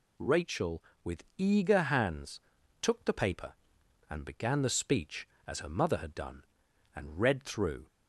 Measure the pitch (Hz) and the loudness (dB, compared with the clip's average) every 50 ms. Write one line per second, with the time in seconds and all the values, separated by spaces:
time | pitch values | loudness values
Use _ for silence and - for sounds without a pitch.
0 | _ _ _ _ 85 80 147 175 - - - - 101 85 82 80 _ - _ _ | _ _ _ _ 2 2 4 2 2 0 -4 -2 -2 -2 -4 -6 _ -18 _ _
1 | _ 87 85 - - _ _ - 190 196 202 208 190 175 208 190 160 131 147 131 | _ -6 -6 -6 -8 _ _ 0 2 4 4 4 6 6 4 4 4 2 2 2
2 | 110 90 82 71 69 - - - _ _ _ _ _ _ _ _ - - 233 - | 2 2 0 -4 -8 -12 -14 -16 _ _ _ _ _ _ _ _ 0 0 0 2
3 | _ - - - 120 98 87 - - 67 - _ _ _ _ _ _ _ _ _ | _ -4 0 2 0 0 0 -2 -8 -14 -14 _ _ _ _ _ _ _ _ _
4 | _ _ 78 78 69 69 67 _ 110 117 139 147 135 120 - - - - 143 107 | _ _ -8 -8 -8 -10 -10 _ -2 0 0 2 2 0 0 -2 0 0 0 0
5 | 78 - - - - _ _ _ _ - 71 - - 73 78 92 160 175 127 80 | 0 -6 -12 -14 -14 _ _ _ _ -10 -8 -8 -8 -4 0 0 2 2 2 -2
6 | 82 78 - - 73 65 67 69 _ _ _ _ _ _ _ _ _ _ _ 73 | -2 -8 -8 -8 -8 -8 -10 -14 _ _ _ _ _ _ _ _ _ _ _ -12
7 | 71 73 76 85 110 127 143 127 - - - 113 101 82 69 64 - _ _ _ | -12 -10 -2 2 4 4 2 2 -4 -8 -2 0 0 0 -2 -6 -12 _ _ _
8 | _ | _